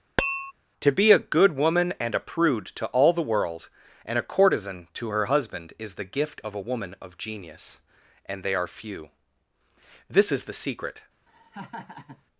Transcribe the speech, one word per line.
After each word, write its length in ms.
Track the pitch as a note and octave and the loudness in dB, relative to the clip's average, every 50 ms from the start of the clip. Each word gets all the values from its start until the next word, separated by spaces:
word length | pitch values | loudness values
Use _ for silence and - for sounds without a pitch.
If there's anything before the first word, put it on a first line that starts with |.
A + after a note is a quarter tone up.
| _ _ _ - - C6+ C6+ C6+ - - _ _ _ _ _ _ | _ _ _ -2 -2 -2 -6 -8 -10 -14 _ _ _ _ _ _
To 100 | - C#3+ | 2 2
be 200 | C3 D#3 G#3 A3 | 4 6 8 8
a 60 | G3+ | 8
good 380 | D3 - _ - D#3 F#3+ F#3+ D3+ | 8 6 _ 4 6 6 6 4
woman 380 | C3 D3 D#3+ E3+ F3 F3 F3 - _ | 2 2 2 2 2 0 0 -2 _
and 140 | A#2+ A#2 A2 | -4 -2 -2
a 60 | G2+ | -4
prude 460 | - - - D#3+ E3 D#3+ B2+ G#2+ F#2 - _ | -4 -4 -2 2 2 2 2 0 -4 -8 _
to 100 | - A#2 | -6 -6
all 240 | - - B2+ C#3 E3 | 0 4 6 6 6
the 100 | E3+ E3+ | 4 2
world, 480 | D#3 A#2+ A2 G#2 F#2+ E2+ E2 E2 - - _ - - - - _ _ | -2 0 0 0 0 -2 -4 -8 -12 -20 _ -20 -20 -20 -20 _ _
and 140 | - A#2 | -4 -4
a 60 | A#2+ - | -4 -4
courtesan 640 | - - - G3 F#3+ D#3 A2+ F#2+ G2+ F#2 F2+ F2 _ _ | -2 4 4 6 6 6 2 -2 -6 -10 -10 -12 _ _
to 160 | - A#2 A2 | -6 -4 -2
her 160 | G#2 G#2+ G#2 | 0 0 2
husband, 480 | G2 C3+ D3+ B2+ G2+ - F2 E2 E2 - | 2 2 0 0 -2 -10 -10 -10 -12 -12
is 180 | - A2+ G#2 - | -12 -12 -10 -8
the 80 | - G2 | -10 -10
gift 380 | F#2 - C#3 D3 D3 - - - | -6 -2 -4 -4 -4 -6 -10 -10
of 100 | A2 G2 | -8 -8
a 60 | |
woman 380 | G#2 F#2+ A2 B2+ A#2 G2+ F2 F2+ _ | -6 -6 -4 -4 -4 -6 -8 -10 _
of 180 | - F#2 F2+ | -16 -16 -12
genius, 600 | - - A2+ A2 G#2 F2+ E2 D2+ - - - - _ _ _ _ _ _ _ _ _ _ | -12 -10 -10 -10 -10 -12 -14 -14 -16 -16 -16 -16 _ _ _ _ _ _ _ _ _ _
and 180 | - G2 G2 F#2 | -10 -10 -6 -4
they 100 | G2 F#2+ | -2 -2
are 140 | F#2 F2+ | -2 -2
few. 420 | F2 - - - A2 G2+ E2 D#2 - _ _ _ _ _ _ _ _ _ _ _ _ _ _ _ - - - _ | -4 -8 -14 -10 -10 -10 -10 -10 -14 _ _ _ _ _ _ _ _ _ _ _ _ _ _ _ -20 -20 -20 _
This 240 | _ A#2 F#3+ G#2 - | _ 2 2 4 4
is 120 | C#3+ A#2+ - | 0 -4 -4
the 100 | - G2+ | -8 -10
secret 500 | - - C#3+ A#2+ - E2+ D2 - - - _ _ _ _ _ _ _ _ _ _ G3+ - - - G3+ F#3 - - D#3 - - C3+ _ _ _ _ | -6 -6 -6 -6 -6 -8 -10 -10 -14 -20 _ _ _ _ _ _ _ _ _ _ -16 -14 -12 -14 -16 -16 -16 -20 -20 -20 -20 -20 _ _ _ _